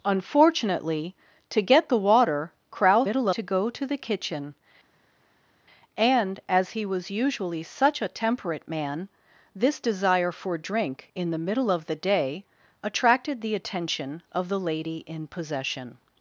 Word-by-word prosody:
Unfortunately, 190 - +2 0.4
to 215 - +3
get 280 - +6
the 245 - +3
water, 200 -7 +4 0.2
Crowl 205 +6 +5
middle 250 -3 +1
to 225 - -3
go 190 +3 0
to 275 +2 -6
the 285 0 -2
kitchen; 155 - -5 1.4
and 220 -4 +3
as 185 0 +3
he 220 -1 -4
was 190 -1 -4
usually 200 - -2
such 280 - +1
a - - -2
temperate 225 -9 -3
man, 155 +3 -5 0.5
this 260 +9 +1
desire 185 -5 +2
for 175 0 -5
drink 175 -5 -4
in 175 -2 -3
the 165 0 -3
middle 210 +3 +1
of 170 -3 -1
the 160 -2 -3
day 185 -1 0 0.4
attracted 245 +5 +3
the 220 -1 -2
attention 165 -5 -4
of 180 +1 -2
the 195 -1 -1
lady 160 -2 -4
in 160 -1 -9
possession. 135 -7 -6
190 Hz, 145 wpm, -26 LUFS, 165-225 Hz, 1.4 s, get